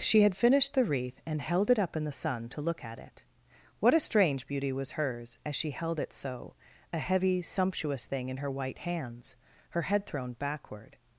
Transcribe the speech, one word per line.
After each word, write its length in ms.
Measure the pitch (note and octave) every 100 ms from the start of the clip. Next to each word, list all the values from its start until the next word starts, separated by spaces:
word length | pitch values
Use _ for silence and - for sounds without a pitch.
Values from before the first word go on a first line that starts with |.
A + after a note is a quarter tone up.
She 200 | - G#3+
had 140 | G3+
finished 380 | F3+ A#3+ C#4 -
the 100 | -
wreath, 380 | G#3+ C3+ B2+ -
and 160 | - D#3
held 280 | C3+ F3 G#3
it 80 | A#3+
up 180 | F#3
in 100 | D#3
the 60 | D3+
sun 380 | - D#3+ A#2+ A#2
to 120 | -
look 220 | D3+ E3
at 140 | A2+ A#2
it. 260 | C3 - _ _ _ - - _
What 140 | A3
a 60 | D#4
strange 480 | - G#3+ F3 C#3 -
beauty 240 | C#3 C#3
was 220 | C3 C3+
hers, 460 | - C#3+ A#2+ A#2+ -
as 100 | D3+
she 160 | - D#3
held 280 | B2+ E3 D#3
it 140 | C3
so 420 | - C3+ B2 - _ - - _
a 80 | E3
heavy, 420 | B2 F#3 F#3 F#3
sumptuous 680 | F3 - F#3 - D3+ C#3 -
thing 220 | C3+ B2+
in 80 | C3
her 120 | C#3
white 300 | C3+ C3+ -
hands, 560 | F3 F3 B2+ A#2 - - _ - _
her 120 | F3
head 220 | D#3+ G3+
thrown 280 | G3+ C#3+ B2+
backward. 600 | A#2+ C#3+ D3+ - G#2+ B2 - _